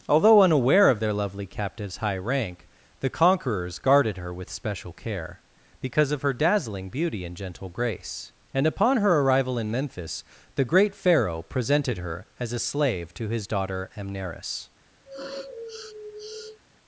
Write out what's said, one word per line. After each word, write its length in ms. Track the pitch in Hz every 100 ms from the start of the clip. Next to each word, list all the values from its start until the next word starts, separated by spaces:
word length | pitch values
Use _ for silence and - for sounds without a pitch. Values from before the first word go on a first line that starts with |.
| -
Although 340 | 156 202 220
unaware 480 | 185 151 120 180 180
of 100 | 110
their 140 | 107
lovely 320 | 104 101 98
captive's 520 | 98 - 101 - 101 -
high 200 | 107 95
rank, 500 | 98 135 98 87 - _ _ _
the 100 | 135
conquerors 720 | - 175 190 - 101 90 -
guarded 380 | 135 139 120 90
her 160 | 87
with 160 | 90 92
special 440 | - 110 101 90
care, 480 | - 117 98 80 82 _ _ _ _
because 320 | 131 - 143
of 100 | 143
her 120 | 143
dazzling 560 | 123 156 202 123 101 95
beauty 360 | 117 165 110
and 120 | 87 87
gentle 320 | 98 85 95
grace; 640 | 85 120 90 - - - _ _
and 140 | 135
upon 320 | 151 151 226 262
her 220 | 202 160
arrival 400 | 135 131 127 123
in 100 | 107
Memphis, 540 | 120 143 - 80 - - - _
the 100 | -
great 300 | 123 180 202
Pharaoh 480 | - 180 156 98 82
presented 560 | - 131 113 147 135 98
her 260 | 87 85 - _
as 120 | 117
a 60 | 117
slave 560 | - 143 143 90 85
to 140 | - 110
his 180 | 113
daughter 460 | 98 101 95 95 92
Amneris. 760 | - 98 98 92 78 - - - _ _ _ 554 539 539 554 539 466 453 440 440 427 427 427 427 440 427 427 _ _